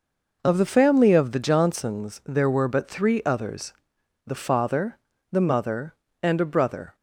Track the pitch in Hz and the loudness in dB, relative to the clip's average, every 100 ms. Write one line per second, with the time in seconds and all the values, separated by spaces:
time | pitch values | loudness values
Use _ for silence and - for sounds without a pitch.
0 | _ _ _ _ - 175 196 254 285 277 | _ _ _ _ 0 0 2 4 4 6
1 | 233 170 131 127 123 156 170 - 120 104 | 6 6 4 -4 0 2 2 0 -6 -6
2 | 104 - - 139 139 135 131 131 - - | -10 -14 -6 -2 0 0 0 -2 -4 -2
3 | 214 226 151 123 107 101 - _ _ _ | 0 0 -2 -4 -6 -10 -14 _ _ _
4 | _ _ - 131 - 127 120 139 214 - | _ _ -12 -10 -2 0 0 -2 -4 -10
5 | _ _ _ 185 175 123 117 110 156 _ | _ _ _ -2 0 0 -2 -8 -10 _
6 | _ _ 175 165 165 156 127 - 92 _ | _ _ -2 -2 -2 0 -2 -4 -14 _